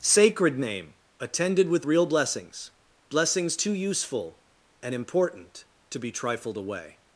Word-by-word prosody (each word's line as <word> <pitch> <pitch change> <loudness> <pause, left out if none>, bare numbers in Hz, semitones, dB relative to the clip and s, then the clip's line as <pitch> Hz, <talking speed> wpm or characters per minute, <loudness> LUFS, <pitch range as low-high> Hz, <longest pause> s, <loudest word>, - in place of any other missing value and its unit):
Sacred 200 - +6
name 100 - -5 0.2
attended 185 +1 +1
with 170 -4 +1
real 165 +4 +4
blessings 155 -1 -2 0.4
blessings 165 +2 +2
too 205 +5 0
useful 190 - -3 0.4
and 125 +1 -6
important 120 - -3 0.2
to - - -7
be 120 -1 -7
trifled 115 -2 -5
away. 100 0 -10
160 Hz, 125 wpm, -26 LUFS, 115-180 Hz, 0.4 s, Sacred